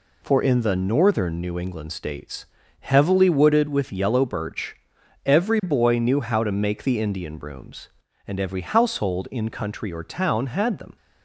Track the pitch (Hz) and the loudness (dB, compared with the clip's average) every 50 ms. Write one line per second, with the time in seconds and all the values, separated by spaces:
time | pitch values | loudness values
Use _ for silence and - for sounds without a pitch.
0 | _ _ _ _ _ - 139 127 - 131 123 123 110 107 95 92 95 95 110 135 | _ _ _ _ _ 2 2 2 4 2 2 2 2 2 0 2 0 0 2 4
1 | 180 202 185 117 95 85 82 85 87 90 87 87 90 92 87 80 78 80 - - | 2 2 2 2 -2 -2 -2 -4 -4 -4 -4 -4 -4 -6 -8 -8 -10 -10 -12 -8
2 | - 76 73 71 - _ - - - _ _ _ _ _ _ _ - - 135 139 | -6 -6 -6 -8 -10 _ -16 -16 -16 _ _ _ _ _ _ _ -4 4 4 4
3 | 147 165 185 190 190 185 160 139 147 151 151 151 147 139 143 139 131 - 101 92 | 6 6 4 4 4 4 6 6 4 6 6 4 2 2 0 -2 -2 -2 -2 -2
4 | 95 101 117 127 135 - - 82 82 78 - - - - - _ _ _ _ _ | 0 2 2 2 0 0 -2 -4 -4 -6 -8 -8 -12 -12 -14 _ _ _ _ _
5 | _ _ _ _ _ - 139 170 180 214 220 214 196 175 151 123 117 120 120 120 | _ _ _ _ _ 4 4 4 4 2 0 0 2 0 2 4 4 4 4 4
6 | 117 120 135 143 120 110 117 110 113 107 98 101 104 104 104 - - 135 127 107 | 2 2 2 0 0 0 0 0 0 0 0 0 0 0 -2 -2 -2 -2 0 0
7 | 110 104 98 92 87 78 78 78 76 73 69 65 50 - - - - _ _ _ | 0 -2 -2 -4 -6 -8 -8 -10 -10 -10 -12 -12 -14 -16 -18 -18 -20 _ _ _
8 | _ _ _ _ _ - 98 95 98 90 95 92 87 - - 220 247 233 - - | _ _ _ _ _ -8 -4 -4 -4 -4 -4 -6 -6 0 2 2 2 2 -2 -4
9 | 107 95 90 90 95 - - 120 110 113 - - 110 104 104 - - 98 82 82 | -2 -2 -2 -4 -6 -6 -6 -6 -6 -6 -6 -6 -8 -6 -6 -6 -8 -6 -6 -8
10 | 82 - - - 185 170 120 110 131 131 117 180 208 247 190 - - - - _ | -10 -10 -6 -4 -2 0 0 0 -2 -2 -2 -2 -2 -2 -2 -4 -8 -16 -18 _
11 | _ _ _ _ | _ _ _ _